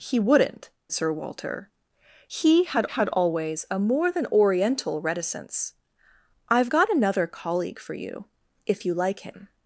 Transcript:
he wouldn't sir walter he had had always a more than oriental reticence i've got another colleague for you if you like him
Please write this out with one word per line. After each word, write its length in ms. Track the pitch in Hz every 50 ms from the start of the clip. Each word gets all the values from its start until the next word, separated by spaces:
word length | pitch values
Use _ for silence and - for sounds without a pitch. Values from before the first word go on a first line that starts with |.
he 180 | - - - 233
wouldn't 520 | 202 208 294 269 160 - - - - - _ _ _ _
sir 220 | - - 165 160 156
walter 580 | 151 151 - - - - - - - 196 _ _ _ _ _ _ _ _ _ - - _
he 380 | _ - - - 311 320 339 359
had 200 | - - 262 214
had 220 | - - 262 214 -
always 540 | - 185 180 170 160 160 160 160 156 160 - _
a 80 | 190 190
more 320 | 202 214 254 294 339 359
than 160 | 349 359 262 -
oriental 680 | - 214 208 196 185 180 190 226 269 262 - 156 156 151
reticence 760 | 160 160 170 175 165 - - - - - - - - - _ _ _ _ _ _ _ _ _ _ _ _ _ _ _ _
i've 240 | 233 247 254 240
got 200 | 302 311 370 427
another 380 | 415 294 214 196 196 208 170
colleague 500 | 170 - - - 170 175 180 170 180 -
for 160 | - - - -
you 340 | - - 95 - - 202 _ _ _ _ _ _ _ _
if 200 | - 196 - -
you 80 | 180 170
like 260 | 175 180 190 202 -
him 300 | - - - - 202 _ _ _ _